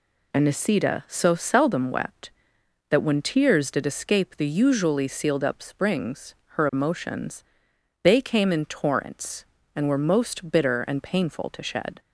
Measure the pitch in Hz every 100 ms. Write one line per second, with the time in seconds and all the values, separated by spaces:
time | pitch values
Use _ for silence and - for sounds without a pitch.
0 | _ _ _ 143 147 143 - 208 160 -
1 | - - 180 170 - - 294 131 127 -
2 | - _ - _ _ _ _ _ _ 147
3 | 151 143 - 262 277 165 139 147 139 -
4 | - 208 180 - 147 160 269 240 170 143
5 | 135 - 151 139 135 - - _ 202 151
6 | 107 147 - _ _ - 147 135 143 175
7 | - - - - _ _ _ _ _ _
8 | 175 247 - 226 196 160 151 - 151 127
9 | - - - - - _ _ - 147 139
10 | 151 208 233 - 170 165 139 120 - 139
11 | - 185 165 - - - - - - -
12 | _